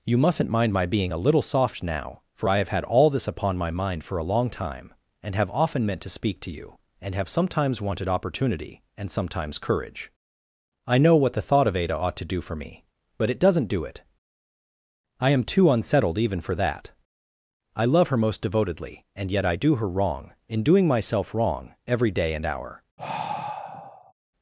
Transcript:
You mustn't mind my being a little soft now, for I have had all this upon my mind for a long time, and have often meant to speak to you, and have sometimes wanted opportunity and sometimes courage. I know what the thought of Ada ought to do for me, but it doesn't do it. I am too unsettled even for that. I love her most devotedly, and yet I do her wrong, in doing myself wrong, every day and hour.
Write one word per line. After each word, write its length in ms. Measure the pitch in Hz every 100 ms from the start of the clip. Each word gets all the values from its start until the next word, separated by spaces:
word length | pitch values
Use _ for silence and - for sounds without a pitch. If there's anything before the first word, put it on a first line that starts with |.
You 140 | - 120
mustn't 320 | 156 - 131
mind 240 | 113 117
my 140 | 98 90
being 260 | 104 90
a 60 | 85
little 240 | 107 156
soft 420 | - 135 127 -
now, 380 | 87 78 62 - _
for 160 | _ 87
I 120 | 98
have 100 | 98
had 160 | 95
all 240 | 76 120 151
this 180 | 139 -
upon 300 | - 98 90
my 140 | 85
mind 320 | 85 95 85
for 160 | - 90
a 80 | 80
long 240 | 107 123
time, 420 | - 82 65 - _ _ _
and 120 | 101
have 140 | 98 95
often 380 | 110 156 139 107
meant 140 | 92
to 60 | 95
speak 300 | - 113 92
to 100 | -
you, 260 | 76 - - _ _
and 140 | 98
have 120 | 92 95
sometimes 540 | - 180 - 139 120
wanted 260 | 101 98 92
opportunity 760 | 90 92 - 131 82 50 - _
and 160 | - 101
sometimes 460 | - 90 92 78 -
courage. 540 | - 92 57 - - _ _ _ _ _ _ _
I 140 | - 127
know 160 | 156
what 180 | 160 131
the 80 | -
thought 260 | - 143 123
of 80 |
Ada 220 | 90 85 78
ought 180 | 90 -
to 80 |
do 160 | 85 92
for 140 | -
me, 300 | 80 71 - _ _ _ _
but 140 | 110
it 80 | 123
doesn't 300 | 185 170 107
do 160 | 92
it. 180 | 71 - _ _ _ _ _ _ _ _ _ _ _ _
I 120 | 131
am 120 | 139
too 280 | 117 - 180
unsettled 480 | 120 98 147 98 85
even 220 | 113 95
for 140 | -
that. 360 | 92 90 - - _ _ _ _ _ _ _ _
I 100 | -
love 240 | 117 160 170
her 80 | 123
most 260 | 110 101
devotedly, 640 | 107 107 98 80 82 - _
and 160 | - 98
yet 160 | 98 92
I 80 |
do 220 | 87 147 131
her 120 | 104
wrong, 460 | 90 98 69 - _ _
in 120 | 110
doing 260 | 110 196 175
myself 460 | 120 95 107 92
wrong, 400 | 110 110 67 67 _ -
every 240 | 120 117
day 220 | 92 82
and 120 | 78 78
hour. 380 | 67 64 - _ _ - - - - - - - - - - - _ _ _